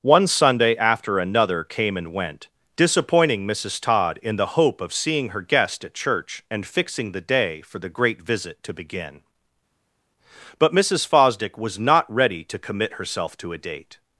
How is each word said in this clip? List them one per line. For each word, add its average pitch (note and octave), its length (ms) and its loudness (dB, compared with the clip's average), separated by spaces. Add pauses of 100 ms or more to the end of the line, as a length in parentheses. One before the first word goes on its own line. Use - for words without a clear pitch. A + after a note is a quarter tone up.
One D#3 220 6
Sunday A#2+ 520 4
after A2+ 420 2
another F#2 440 2
came G#2 320 -4
and E2+ 160 -6
went, E2+ 360 -6 (280)
disappointing E3 720 2
Missus G#2 340 -6
Todd F#2+ 440 0
in A2 120 -4
the G2 220 -2
hope D3+ 240 2
of F2 100 -8
seeing D3 380 -4
her G2 140 -8
guest A2+ 400 0
at F#2+ 100 -16
church - 560 -6
and G#2+ 160 -6
fixing C3 460 -4
the F#2 100 -8
day F2 400 -2
for - 160 -16
the F#2 120 -10
great A#2 300 -2
visit F2 440 -8
to - 100 -12
begin; D#2+ 460 -12 (1400)
but D#3 140 4
Missus F#3+ 320 2
Fosdick B2 520 4
was A2 220 -8
not C#3+ 340 4
ready G#2+ 300 0
to G2+ 160 -10
commit G#2 360 -6
herself F2+ 420 -8
to E2+ 160 -10
a E2 40 -10
date. D#2+ 420 -12 (200)